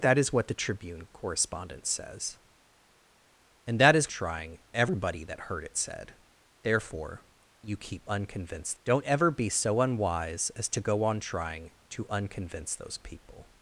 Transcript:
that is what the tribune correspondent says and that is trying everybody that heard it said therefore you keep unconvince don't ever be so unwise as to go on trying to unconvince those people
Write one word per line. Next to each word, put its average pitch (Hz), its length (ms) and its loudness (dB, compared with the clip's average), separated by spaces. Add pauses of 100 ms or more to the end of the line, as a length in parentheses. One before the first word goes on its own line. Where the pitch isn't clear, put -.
that 131 160 6
is 139 160 4
what 120 140 4
the 117 60 -2
tribune 87 600 -4
correspondent 87 720 -4
says - 520 -6 (1300)
and 117 120 0
that 143 160 10
is 151 140 4
trying 82 520 -6 (120)
everybody 95 520 0
that 82 160 -10
heard 82 220 -6
it - 140 -8
said - 360 -6 (500)
therefore 101 600 -2 (380)
you 104 160 -4
keep - 320 -10
unconvince 98 720 -6 (100)
don't 131 200 4
ever 147 260 4
be 127 180 0
so 107 320 2
unwise 87 720 0
as - 200 -6
to 113 100 0
go 104 240 2
on 107 160 2
trying 82 520 -6 (180)
to - 140 -8
unconvince 95 720 -4
those - 260 -10
people - 460 -16 (140)